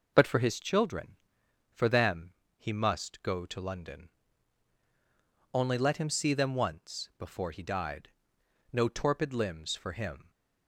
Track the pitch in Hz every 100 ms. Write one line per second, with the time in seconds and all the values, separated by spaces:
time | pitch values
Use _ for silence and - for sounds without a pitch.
0 | _ - 139 127 120 - - 196 226 85
1 | - - _ _ _ _ _ - 117 120
2 | 110 87 87 _ _ _ - 107 110 87
3 | - - - 92 90 - 92 95 82 78
4 | 80 _ _ _ _ _ _ _ _ _
5 | _ _ _ _ _ 127 127 123 135 151
6 | 156 - 151 139 135 131 104 80 - -
7 | - _ 90 - 90 76 85 95 80 73
8 | - _ _ _ _ _ _ 120 117 -
9 | 147 143 147 123 104 80 80 - - 85
10 | 98 71 - _ _ _